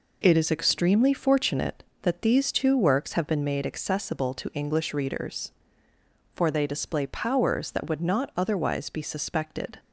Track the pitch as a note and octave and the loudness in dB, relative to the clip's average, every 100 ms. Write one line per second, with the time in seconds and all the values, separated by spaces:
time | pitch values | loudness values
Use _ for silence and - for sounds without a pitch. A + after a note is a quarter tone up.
0 | _ _ F#3+ D#3+ D#3+ D#3 - - F3 G#3 | _ _ 4 6 2 0 0 0 2 4
1 | C4 C#4 - C4+ - C3+ D3 - - _ | 4 2 2 2 2 -2 -2 -6 -20 _
2 | E3+ F3 A3 B3+ C4+ - C4 C4+ F3 C3+ | -4 0 2 2 2 0 2 4 4 4
3 | - - D3+ D3+ C#3+ C#3 C3+ - - G3 | 2 -4 0 -2 0 -2 -4 -6 -4 -4
4 | - C#3+ B2+ C3 - D3 D3 D3+ - D3 | -2 -2 -2 -2 -8 -4 0 0 0 -4
5 | C3+ - B2 - - _ _ _ _ _ | -2 -4 -6 -8 -12 _ _ _ _ _
6 | _ _ _ - E3 D3 D3 D3+ - D3+ | _ _ _ -2 0 2 -2 -4 -4 -2
7 | C#3 - A3+ C4 D#3+ D#2 - - D3+ D3+ | -2 -4 -2 0 2 0 -4 -6 -4 -2
8 | E3+ G#3 C#4 - F#3 G3 C#3+ D2 - D#3 | 0 0 -2 -2 -2 0 -2 -2 -6 -8
9 | D3+ D3 - D#3+ D#3 - - - _ | -8 -8 -4 -4 -4 -6 -8 -10 _